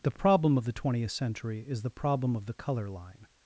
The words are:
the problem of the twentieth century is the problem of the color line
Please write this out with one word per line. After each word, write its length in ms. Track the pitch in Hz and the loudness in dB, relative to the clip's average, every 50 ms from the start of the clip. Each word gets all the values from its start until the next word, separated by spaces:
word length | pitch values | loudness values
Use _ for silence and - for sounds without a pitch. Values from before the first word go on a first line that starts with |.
| - | -2
the 80 | 143 | -2
problem 460 | - - - 196 196 180 156 156 139 | -4 2 4 6 6 6 6 4 4
of 80 | 131 113 | 4 2
the 80 | 120 117 | 0 -4
twentieth 380 | - - 139 123 117 117 107 | -2 -2 0 0 0 0 -2
century 520 | - - 135 117 107 - - 113 110 110 113 | -2 -2 -2 -2 -2 -4 -6 -6 -6 -6 -6
is 160 | 135 139 110 107 | -6 -6 -4 -4
the 80 | 127 | -6
problem 440 | - - - 143 143 127 131 127 120 | -6 -2 0 0 2 2 2 0 0
of 120 | 113 101 | 0 -4
the 80 | 101 117 | -6 -10
color 340 | - - - 135 117 104 101 | -6 -4 -2 -2 -2 -2 -4
line 380 | 98 90 87 90 95 - 107 _ _ _ _ | -6 -8 -12 -14 -18 -20 -20 _ _ _ _